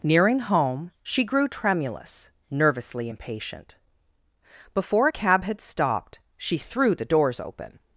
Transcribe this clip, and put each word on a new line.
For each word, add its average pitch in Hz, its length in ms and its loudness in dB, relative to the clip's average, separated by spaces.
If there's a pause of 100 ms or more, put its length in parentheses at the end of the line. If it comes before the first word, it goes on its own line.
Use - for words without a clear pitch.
Nearing 180 360 4
home, 170 520 0 (120)
she - 200 -2
grew 269 240 0
tremulous, 147 840 -4 (180)
nervously 127 600 0
impatient. 110 720 -10 (960)
Before 208 340 2
a - 40 4
cab 190 340 2
had 202 180 -6
stopped, - 580 -2 (160)
she - 220 -2
threw 226 380 0
the 113 100 -6
doors 147 340 2
open. 71 400 -12 (180)